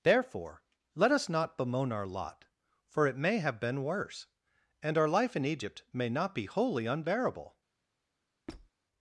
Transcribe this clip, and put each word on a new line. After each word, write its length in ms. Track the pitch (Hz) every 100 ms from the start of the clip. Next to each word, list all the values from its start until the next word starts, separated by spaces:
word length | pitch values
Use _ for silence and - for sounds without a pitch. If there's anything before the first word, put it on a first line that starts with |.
Therefore, 600 | 165 233 247 95 82 76 _ _ _
let 160 | 147 220
us 180 | 285 -
not 280 | 160 160 -
bemoan 340 | 127 127 135
our 160 | 107 98
lot, 400 | 92 82 - - _ _ _
for 220 | _ - 143
it 80 |
may 220 | 127 160 226
have 200 | 151 110
been 240 | 120 135
worse, 440 | 135 190 - - - _ _ _ _ _
and 160 | 151 156
our 100 | 156
life 280 | 180 247
in 100 | 170
Egypt 380 | 131 113 101 - _
may 160 | 123 120
not 260 | 127 190
be 100 | -
wholly 400 | 98 - 254 139
unbearable." 720 | 113 151 160 208 247 85 73 _ _ _ _ _ _ _ _ _ - - - _ _ _